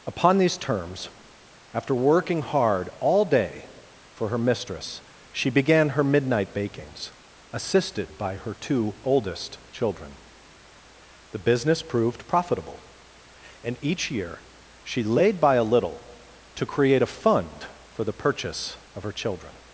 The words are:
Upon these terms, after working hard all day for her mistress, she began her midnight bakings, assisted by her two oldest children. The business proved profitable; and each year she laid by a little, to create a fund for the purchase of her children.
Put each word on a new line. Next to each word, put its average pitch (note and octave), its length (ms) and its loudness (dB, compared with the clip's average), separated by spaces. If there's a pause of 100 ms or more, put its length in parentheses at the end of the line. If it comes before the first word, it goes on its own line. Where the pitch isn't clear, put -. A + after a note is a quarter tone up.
Upon F#3 320 4
these F3+ 180 2
terms, F#2 520 -6 (640)
after A#2 200 -2
working D3+ 480 2
hard A2 480 0 (100)
all F3 240 4
day B2 440 0 (460)
for A2 160 -4
her A#2 80 -2
mistress, A#2 640 -2 (300)
she - 200 -2
began D3+ 380 4
her C#3+ 140 0
midnight C3 520 2
bakings, - 560 -8 (420)
assisted - 640 -2
by G2 180 -4
her G2+ 240 -8
two A2 440 -2
oldest A#2 560 -2 (120)
children. D#2+ 440 -4 (1120)
The G#2 100 -10
business B2 440 2
proved A#2+ 440 -2
profitable; A#2+ 540 -2 (840)
and A#2+ 160 -6
each E3+ 300 -2
year F2+ 320 -6 (420)
she - 200 -4
laid E3 360 2
by C#3+ 160 6
a A#2+ 80 4
little, G#2+ 380 2 (540)
to B2+ 100 -2
create C3+ 360 4
a A#2+ 120 0
fund B2 540 0 (240)
for A2+ 120 -4
the G#2 100 -4
purchase - 640 -4 (180)
of G2 80 -12
her G#2 80 -6
children. - 420 -8 (200)